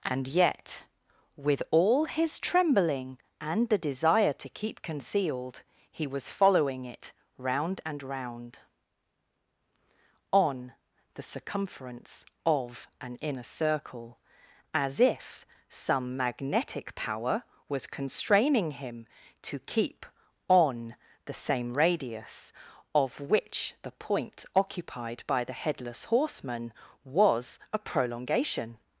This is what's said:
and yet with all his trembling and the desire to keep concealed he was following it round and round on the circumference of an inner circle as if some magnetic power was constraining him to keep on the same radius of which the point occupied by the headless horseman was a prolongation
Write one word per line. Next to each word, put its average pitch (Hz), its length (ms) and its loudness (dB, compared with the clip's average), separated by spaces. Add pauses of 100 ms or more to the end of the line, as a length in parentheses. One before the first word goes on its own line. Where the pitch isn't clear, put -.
and 131 240 -2
yet - 560 2 (520)
with 143 360 0
all 214 340 6
his 320 340 0
trembling 170 800 2 (200)
and 185 300 0
the 208 80 6
desire 160 560 4
to - 160 -10
keep - 320 -6
concealed 147 840 -4 (280)
he 151 160 -4
was 135 220 -4
following 147 560 4
it - 260 -12 (260)
round 143 480 -2
and 147 180 -6
round 123 560 -8 (1700)
on 135 420 2 (420)
the - 60 -8
circumference - 1040 -8 (200)
of 127 420 0 (140)
an 123 160 -8
inner 139 260 -6
circle 135 760 -4 (560)
as 139 260 -2
if - 460 0 (220)
some 127 480 0
magnetic 135 800 -2
power 120 480 -2 (240)
was 139 200 -2
constraining 202 840 2
him 120 360 -10 (340)
to - 180 -6
keep - 460 -2 (420)
on 123 480 4 (300)
the 139 80 -8
same 123 400 -2
radius 139 800 -2 (400)
of 135 260 2
which - 600 -2
the 123 100 -10
point - 540 -4 (100)
occupied 123 720 -2
by 131 160 0
the 123 100 -6
headless 127 520 -6
horseman 120 680 -2 (320)
was 135 560 2 (140)
a 214 60 -2
prolongation 127 1000 0 (240)